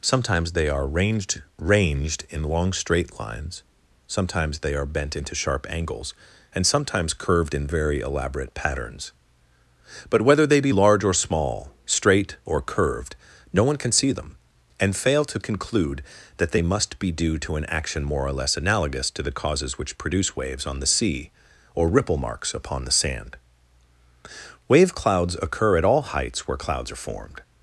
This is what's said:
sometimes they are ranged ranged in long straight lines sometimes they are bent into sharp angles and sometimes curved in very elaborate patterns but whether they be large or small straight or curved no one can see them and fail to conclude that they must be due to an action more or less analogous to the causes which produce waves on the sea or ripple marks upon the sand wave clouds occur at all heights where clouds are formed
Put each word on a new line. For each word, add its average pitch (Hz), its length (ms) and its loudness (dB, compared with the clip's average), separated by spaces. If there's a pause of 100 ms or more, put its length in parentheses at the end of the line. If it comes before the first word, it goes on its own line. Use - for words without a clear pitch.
sometimes 87 500 2
they 82 140 2
are 69 200 0
ranged 95 560 -2 (160)
ranged 80 720 2
in 78 120 -4
long 85 300 0
straight - 460 -2
lines 57 420 -10 (460)
sometimes 80 520 -2
they 73 140 -2
are 71 140 -4
bent 73 280 -4
into 71 200 -6
sharp - 340 -2
angles 78 460 -6 (400)
and 90 100 0
sometimes 113 480 0
curved 85 400 0
in 71 140 -2
very 76 320 0
elaborate 67 560 -6
patterns 62 560 -6 (1000)
but 113 140 4
whether 143 240 6
they 143 120 6
be 135 140 2
large 101 320 6
or 98 100 4
small 64 600 -2 (120)
straight - 600 2
or 76 160 0
curved 64 560 -2 (360)
no 98 120 4
one 147 100 2
can 127 160 -4
see 135 220 2
them - 240 -8 (420)
and 98 160 2
fail 143 300 2
to - 140 -8
conclude 87 640 -2 (360)
that 82 160 0
they 98 100 2
must 92 380 0
be 95 100 0
due 80 260 0
to 76 200 -4
an 76 80 -2
action 76 400 -4
more 71 200 -2
or 69 80 -2
less 67 240 -2
analogous 73 540 -2
to - 100 -8
the 73 120 -4
causes 73 440 -4
which - 200 -8
produce 90 400 -2
waves 65 280 -6
on 67 140 -6
the 67 80 -2
sea 73 440 0 (440)
or 82 140 4
ripple 92 280 2
marks 60 380 -6
upon 64 300 -6
the 62 120 2
sand - 380 -2 (1300)
wave 175 260 8
clouds 87 460 2
occur 98 360 2
at 82 60 4
all 127 200 4
heights - 440 -4
where 65 160 -6
clouds 64 260 -4
are - 140 -12
formed 50 380 -10 (220)